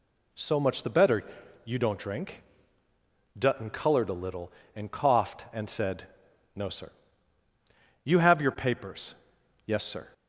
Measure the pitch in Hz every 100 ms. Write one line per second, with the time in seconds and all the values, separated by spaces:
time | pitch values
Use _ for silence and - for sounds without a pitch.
0 | _ _ _ - - 147 139 - 123 135
1 | 185 110 - - - - 113 123 117 98
2 | 101 107 190 - _ _ _ _ _ _
3 | _ _ _ - 135 - 113 - 156 143
4 | 101 90 92 90 87 - _ 107 104 -
5 | 143 120 98 - - 113 107 - 98 90
6 | - _ _ _ _ 98 98 - 78 _
7 | _ _ _ _ _ _ _ _ _ _
8 | 127 175 175 165 139 - 131 120 98 -
9 | - - _ _ _ _ - 107 - 85
10 | - _